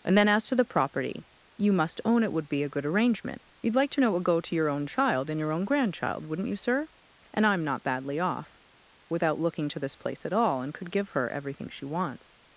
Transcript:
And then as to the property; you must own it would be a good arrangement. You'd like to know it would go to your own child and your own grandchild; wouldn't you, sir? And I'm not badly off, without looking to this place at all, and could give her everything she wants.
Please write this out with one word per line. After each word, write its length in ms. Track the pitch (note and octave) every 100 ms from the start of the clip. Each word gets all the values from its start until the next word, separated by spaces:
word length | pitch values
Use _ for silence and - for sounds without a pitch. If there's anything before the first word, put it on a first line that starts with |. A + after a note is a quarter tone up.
And 140 | - G3
then 100 | G#3
as 180 | G#3+
to 100 | -
the 100 | B3
property; 580 | B3 E3 C3+ C#3 B2+ - - - - -
you 140 | G3+
must 300 | F#3+ D#3+ -
own 200 | - A#3
it 100 | G#3+
would 160 | D#3+ D3+
be 140 | C#3+
a 60 | C#3+
good 180 | C#3+ D3
arrangement. 540 | F#3+ B3 A3 - - - -
You'd 140 | A3+
like 160 | A#3 C#4
to 100 | -
know 80 | A#3+
it 40 |
would 100 | F3+
go 180 | F3+ E3+
to 140 | -
your 140 | E3 D#3
own 180 | C#3+ C#3+
child 420 | - C4+ C3 D3
and 100 | D#3
your 120 | D#3
own 120 | D#3+
grandchild; 640 | G3 C#4+ A#3 - B2 -
wouldn't 220 | D#3 D#3+ F#3
you, 80 |
sir? 340 | G3+ - C4 D#4+ - _ _ -
And 140 | -
I'm 180 | G#3+ F#3+
not 200 | D3+ B2
badly 360 | - B2+ C3+ C#3+
off, 400 | F3+ C3 D3 - - - - - -
without 300 | E3 E3 D3
looking 280 | E3 - D3
to 100 | C3
this 160 | C3+ -
place 300 | - - -
at 80 |
all, 280 | G3 A3+ C3
and 140 | C3 -
could 160 | F3
give 180 | G3 G3+
her 180 | C#3+ B2
everything 420 | C#3+ C#3 C#3 -
she 160 | - C#3
wants. 520 | D#3+ E3+ A#2 - - _